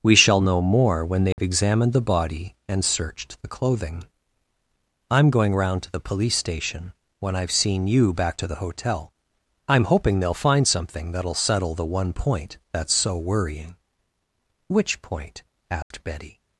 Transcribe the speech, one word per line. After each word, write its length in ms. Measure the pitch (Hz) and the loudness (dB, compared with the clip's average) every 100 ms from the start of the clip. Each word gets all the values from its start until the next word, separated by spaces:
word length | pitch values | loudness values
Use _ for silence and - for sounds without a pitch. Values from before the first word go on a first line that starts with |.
We 120 | 113 | 8
shall 260 | 104 - 98 | 6 8 6
know 200 | 95 90 | 4 2
more 440 | 92 110 123 82 | 4 4 4 2
when 200 | 82 92 | 0 2
they've 180 | 92 90 | 2 0
examined 500 | 95 87 101 107 120 | -2 0 2 2 2
the 100 | 127 | 0
body 540 | 117 87 82 80 95 _ - | 2 0 0 -6 -10 _ -6
and 180 | 95 - | -2 -2
searched 560 | - 85 - - - | -2 -6 -8 -16 -14
the 80 | - | -14
clothing. 560 | - 127 120 85 85 82 _ _ _ _ _ _ _ _ _ _ | -2 0 0 -4 -8 -14 _ _ _ _ _ _ _ _ _ _
I'm 200 | 127 151 | 4 6
going 240 | 123 104 | 4 2
round 300 | 98 95 92 | 2 2 -2
to 80 | - | -4
the 80 | 87 | -10
police 380 | - 98 117 - | -6 -2 -2 -2
station 560 | - 80 - 87 90 - _ _ | -4 -6 -6 -8 -14 -18 _ _
when 160 | 98 92 | -4 -4
I've 160 | 90 | -2
seen 340 | - 107 95 95 | -2 0 0 2
you 280 | 127 110 | 2 2
back 260 | 85 87 - | 2 -4 -4
to 100 | 85 | -8
the 100 | - | -6
hotel 560 | 90 - 123 90 78 _ _ _ _ _ - | -8 -6 -6 -6 -8 _ _ _ _ _ 0
I'm 180 | 135 107 | 2 4
hoping 340 | 190 - 98 | 2 2 2
they'll 240 | 87 85 | 0 0
find 240 | 143 143 135 | 2 4 2
something 420 | 90 85 - 82 | 0 -4 -8 -6
that'll 240 | 90 90 | -6 -4
settle 400 | 85 - 104 87 | -4 0 0 -2
the 120 | 82 82 | -4 -4
one 260 | 92 92 | -2 -2
point 460 | - 147 101 76 - _ | -2 -2 -2 -6 -18 _
that's 220 | 85 78 | -8 -2
so 240 | - 107 90 | -2 0 -4
worrying." 600 | 82 107 85 76 80 87 _ _ _ _ _ _ _ _ _ | -2 0 -2 -6 -12 -18 _ _ _ _ _ _ _ _ _
"Which 340 | 202 202 - | 0 0 -6
point?" 400 | - 82 73 - _ _ _ | -6 -8 -8 -16 _ _ _
asked 320 | 87 - - | -6 -6 -12
Betty. 360 | - 76 - - _ | -10 -10 -14 -20 _